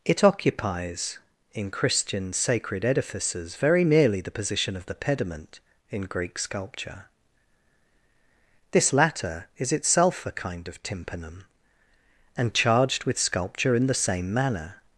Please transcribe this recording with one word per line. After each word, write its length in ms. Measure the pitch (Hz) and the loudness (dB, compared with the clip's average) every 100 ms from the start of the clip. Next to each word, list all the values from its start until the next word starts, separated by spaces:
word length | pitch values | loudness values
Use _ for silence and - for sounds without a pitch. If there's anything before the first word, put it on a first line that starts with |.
It 200 | - 165 | 2 6
occupies 960 | 202 - 143 - 104 87 87 87 - - _ _ _ | 6 6 0 0 -4 -4 -6 -6 -10 -10 _ _ _
in 160 | 113 98 | -8 -6
Christian 640 | - 135 - - 101 92 | 0 0 0 -2 -6 -4
sacred 500 | - - 117 - 95 | -2 0 -2 -2 -2
edifices 720 | 113 135 - 101 - 90 82 | 0 0 -2 -6 -4 -4 -8
very 280 | - 143 180 | -2 2 4
nearly 360 | 175 151 135 98 | 6 6 6 2
the 120 | 87 | -4
position 440 | - 101 101 - | -6 -4 -2 -4
of 120 | 92 - | -6 -8
the 80 | |
pediment 640 | - - 139 98 78 80 - _ _ _ | -6 -2 -2 -2 -6 -12 -20 _ _ _
in 120 | 113 | -8
Greek 360 | 95 92 90 - | -4 -4 -6 -6
sculpture. 680 | - 104 98 - - 98 - _ _ _ _ _ _ _ _ _ _ _ _ _ _ _ _ | -8 -8 -8 -12 -12 -12 -18 _ _ _ _ _ _ _ _ _ _ _ _ _ _ _ _
This 220 | 185 - | 2 4
latter 540 | 135 156 - 90 82 - _ | 4 4 2 -6 -8 -12 _
is 160 | 131 | -2
itself 520 | 156 - - 180 - | 0 2 4 4 2
a 60 | 101 | -10
kind 380 | - 95 87 85 | -8 -8 -8 -12
of 120 | - | -12
tympanum, 640 | - 95 82 87 80 87 95 _ _ _ _ _ _ _ _ - | -10 -8 -8 -10 -10 -14 -20 _ _ _ _ _ _ _ _ -4
and 180 | 120 | -2
charged 500 | - 117 113 131 - | 2 4 4 4 0
with 140 | - 120 | -2 -2
sculpture 560 | - 95 90 - 131 | -2 -2 -4 -2 2
in 120 | 120 131 | 2 2
the 80 | |
same 380 | 127 - 92 90 | 0 0 -2 0
manner. 480 | 113 135 98 80 - _ | 0 0 -2 -8 -16 _